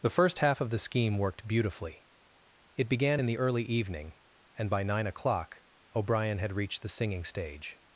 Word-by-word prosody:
The - - +3
first 180 0 +4
half 145 -2 +3
of 125 -5 -2
the 115 - 0
scheme 110 -2 +3
worked 100 +1 -3
beautifully. 105 -8 -2 0.7
It - - -1
began 140 +3 +3
in 130 - +1
the 115 0 0
early 125 -2 +1
evening, 95 -9 -3 0.4
and 105 -2 -3
by 100 -1 +1
nine 105 +2 0
o'clock 95 - -3 0.3
O'Brien 110 -1 +1
had 100 +1 -3
reached 100 0 -3
the 110 - -7
singing 95 -3 +1
stage. 75 0 -5
110 Hz, 180 wpm, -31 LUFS, 100-115 Hz, 0.7 s, first